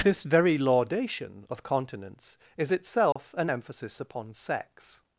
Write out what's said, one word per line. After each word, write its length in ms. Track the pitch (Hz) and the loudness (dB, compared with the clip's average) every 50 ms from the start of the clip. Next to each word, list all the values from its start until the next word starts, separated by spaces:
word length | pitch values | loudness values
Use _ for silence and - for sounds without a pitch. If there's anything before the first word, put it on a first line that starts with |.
| _ | _
This 200 | 202 185 - - | 2 2 2 0
very 340 | 139 156 165 175 180 156 | 4 4 6 6 4 2
laudation 880 | 143 139 135 127 123 120 107 170 220 262 220 - - 131 98 95 98 101 - | 4 4 6 6 6 4 2 -2 -4 -2 -4 -6 -8 -10 -12 -14 -20 -12 -12
of 100 | 123 - | -12 -12
continence 720 | _ - 143 131 131 131 - 104 98 95 101 _ - - - _ _ _ _ | _ -2 -2 -2 -2 -4 -10 -12 -12 -14 -16 _ -20 -20 -20 _ _ _ _
is 140 | - 156 135 | -6 -2 -2
itself 640 | 185 180 - - - 240 214 165 - - - - - | -2 -2 -2 -2 2 4 4 4 2 0 -6 -8 -6
an 140 | 214 165 - | -4 -2 -2
emphasis 500 | 135 120 117 - 131 - 120 107 - - | -2 -4 -6 -12 -12 -10 -10 -10 -10 -10
upon 320 | 123 _ - 127 110 110 | -12 _ -10 -12 -12 -12
sex. 720 | 110 - - - 151 - - _ _ - - - - - _ _ _ | -14 -12 -6 -4 -4 -4 -4 _ _ -20 -20 -18 -18 -20 _ _ _